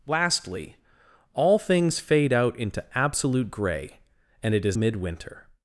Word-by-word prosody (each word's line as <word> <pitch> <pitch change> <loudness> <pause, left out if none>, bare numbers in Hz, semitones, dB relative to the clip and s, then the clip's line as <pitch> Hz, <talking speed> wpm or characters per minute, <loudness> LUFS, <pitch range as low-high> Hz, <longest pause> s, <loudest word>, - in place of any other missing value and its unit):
Lastly, 160 +2 -1 0.6
all 200 +5 +5
things 180 -6 +1
fade 150 -4 +2
out 120 0 +2
into 105 -5 -6
absolute 130 -4 0
grey, 95 -7 -5 0.4
and 110 -1 0
it 105 -1 0
is 100 +2 0
midwinter. 95 -7 -4
125 Hz, 130 wpm, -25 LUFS, 105-160 Hz, 0.6 s, all